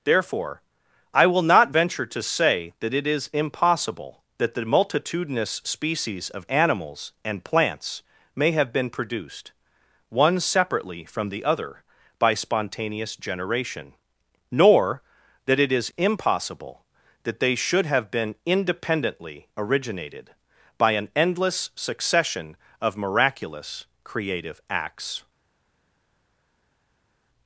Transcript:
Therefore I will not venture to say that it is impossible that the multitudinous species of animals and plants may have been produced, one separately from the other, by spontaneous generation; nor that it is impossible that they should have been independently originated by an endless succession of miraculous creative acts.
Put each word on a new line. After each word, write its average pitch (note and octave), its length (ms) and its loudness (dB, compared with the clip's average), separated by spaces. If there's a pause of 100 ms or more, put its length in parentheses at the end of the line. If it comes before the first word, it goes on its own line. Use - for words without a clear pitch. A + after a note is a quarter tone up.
Therefore B2 580 0 (520)
I D3+ 140 8
will F3+ 140 2
not F3 300 6
venture D#3 380 0
to A2+ 160 -6
say F#2+ 580 0
that A2+ 140 -2
it C#3 120 -2
is D3+ 260 -2
impossible D3 920 -2 (140)
that - 180 -2
the A#2 100 -4
multitudinous C#3+ 1000 -2
species D3+ 640 -6
of F#2+ 180 -10
animals A#2 640 0 (120)
and G#2 200 -6
plants - 580 -2 (340)
may D#3 160 2
have C#3+ 180 0
been B2+ 200 -2
produced, G#2+ 640 -8 (580)
one D#3 280 4
separately G#2 680 -2
from G#2 260 -4
the G2+ 140 -8
other, A#2 380 -4 (360)
by A2+ 160 4
spontaneous G#2+ 840 -4
generation; F#2+ 760 -6 (540)
nor C3 540 6 (440)
that C3 120 4
it C3+ 140 2
is A#2+ 240 -2
impossible G2+ 880 -2 (400)
that A2+ 160 -4
they B2+ 160 2
should F3+ 300 0
have B2+ 260 0
been A2+ 320 -2
independently D#3+ 1120 -2
originated G#2 720 -4 (460)
by A2 160 4
an G#2 240 -2
endless F3+ 580 0
succession A2+ 800 -2 (260)
of G#2+ 160 0
miraculous G2+ 880 -2 (180)
creative F2+ 560 -6 (100)
acts. - 540 -8 (2250)